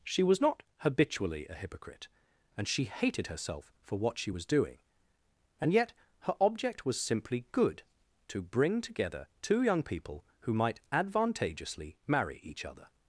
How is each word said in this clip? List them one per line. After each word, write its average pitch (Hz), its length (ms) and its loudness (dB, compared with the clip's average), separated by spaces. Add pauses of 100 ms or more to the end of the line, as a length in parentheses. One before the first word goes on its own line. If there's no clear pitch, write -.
She - 200 0
was 185 180 6
not 302 220 2 (140)
habitually 98 680 2
a 87 80 -10
hypocrite, - 520 -12 (500)
and 104 100 -2
she - 180 0
hated - 420 -2
herself 80 440 -8 (100)
for - 160 -6
what 113 200 0
she - 140 -6
was 90 160 -6
doing, 95 340 0 (800)
and 160 120 2
yet 233 220 2 (280)
her - 180 -2
object 220 460 0
was 123 140 0
simply 123 520 -2
good, 117 320 2 (440)
to 98 140 -4
bring 147 400 2
together 82 460 -4 (140)
two 226 220 4
young 185 180 4
people 76 420 -6 (180)
who 117 120 -2
might 110 260 2 (120)
advantageously 160 1120 -2
marry 101 380 0
each 76 200 -12
other. - 260 -14 (180)